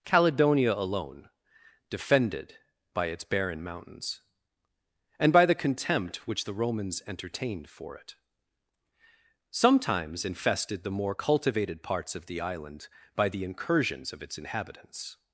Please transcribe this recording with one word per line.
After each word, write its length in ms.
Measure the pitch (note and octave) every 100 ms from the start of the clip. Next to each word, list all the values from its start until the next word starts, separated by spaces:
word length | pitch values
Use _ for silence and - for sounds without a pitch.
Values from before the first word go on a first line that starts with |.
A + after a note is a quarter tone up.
Caledonia 680 | - F3+ E3+ C#3 D3 C#3+ B2
alone, 560 | G#2 F#2+ G2 D2 C#2+ - _ _ _ - _ _
defended 640 | B2+ - C#3 A#2 D2 D2+ - _ _ _
by 120 | -
its 180 | F2 E2+
barren 400 | - G2+ F#2+ D#2+
mountains, 580 | F2 F2 - - - - _ _ _ _ _ _ _ _ _ -
and 120 | D3+
by 140 | F3
the 100 | F3
contempt 720 | E3 C#3+ C3 - D#3 F2+ - -
which 160 | G#2
the 80 | -
Romans 500 | G2+ A#2 A2 G2 F2
entertained 640 | - F#2+ F2+ - B2+ F#2+ D2
for 260 | - D2+
it, 200 | C2+ - - _ _ _ _ _ _ _ _ _ _ _ _ _
sometimes 760 | - A#3+ C4+ - F#2 D#2 E2+
infested 580 | G2 F2+ A#2+ G2+ - G2
the 80 | G2
more 220 | G2 G2+
cultivated 720 | G2 - D3 C#3+ A2 G2 D#2+
parts 320 | - F#2 - F2
of 120 | D#2+
the 120 | E2+
island 480 | F2 F2 D2 D2 - - -
by 140 | - G2+
the 160 | G2
incursions 680 | F#2 F#2+ - E3+ B2 C2+ C2+
of 100 | C#2+
its 140 | D2+ -
inhabitants. 800 | D2 A2 - - - - - - _